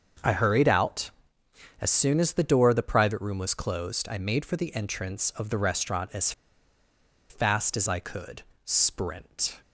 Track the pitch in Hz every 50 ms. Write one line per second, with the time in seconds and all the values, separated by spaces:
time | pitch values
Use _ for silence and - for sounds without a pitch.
0 | _ _ _ - - 107 107 - 113 104 104 123 147 139 101 90 101 - - -
1 | - - _ _ _ _ _ _ _ _ _ - - - _ - - 101 - -
2 | - 139 143 160 170 165 - - 160 - 147 127 123 120 120 117 - - - 113
3 | 107 104 107 95 98 104 98 95 92 92 - - - - 92 87 87 - - -
4 | - - 113 98 92 101 110 147 - - 180 170 180 156 - 113 104 101 - -
5 | 101 92 95 - - - - - 110 107 117 104 101 95 87 - - - 101 90
6 | 92 - - 98 90 - - _ _ _ _ _ _ _ _ _ _ _ _ _
7 | _ _ _ _ _ _ - - 120 104 104 107 - - - 110 101 - 90 90
8 | - - - 92 87 - - - - - _ _ _ - - - - - - -
9 | 98 85 82 90 - _ _ - - - - - _ _